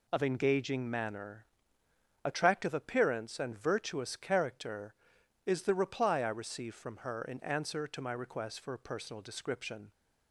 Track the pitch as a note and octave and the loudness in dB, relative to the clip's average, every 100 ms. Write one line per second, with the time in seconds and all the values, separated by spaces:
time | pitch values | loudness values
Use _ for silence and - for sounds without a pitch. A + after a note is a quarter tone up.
0 | _ D#3 C#3 C3 C#3 C#3 B2+ C3 B2 A#2 | _ 2 2 4 6 4 2 -2 0 -2
1 | A2 G2+ G2+ G#2+ _ _ _ _ _ _ | -2 -4 -10 -12 _ _ _ _ _ _
2 | _ _ C#3 - F3 G3 F3 D3 - C4 | _ _ -4 6 6 6 -2 -4 0 4
3 | F#3+ A#2 A2+ - B2+ G#2 D3 G#3 - D3+ | 4 4 -4 -6 -6 -2 0 0 0 -4
4 | B2 - - F#3+ C#3+ - A#2+ G#2 G#2 _ | -4 -8 2 2 2 -4 -8 -6 -8 _
5 | _ _ _ _ - F3+ - F#3+ F#3 - | _ _ _ _ 0 2 2 2 2 4
6 | A3+ D#3 A#2 A2 A2 - A#2 - B2+ G#2+ | 4 4 2 0 -6 -6 -8 -6 -10 -6
7 | C3+ A2+ B2 B2 - D3 D3+ D#3 D3+ - | -6 -4 -4 -6 -2 -2 -2 -6 -6 -6
8 | C3 A#2+ B2+ B2+ A2 - - B2 - A#2 | -4 -4 -4 -4 -6 -6 -8 -10 -6 -8
9 | - A2 G2+ - - B2 - A2 G#2+ _ | -6 -10 -10 -8 -4 -4 -4 -10 -12 _
10 | _ _ _ | _ _ _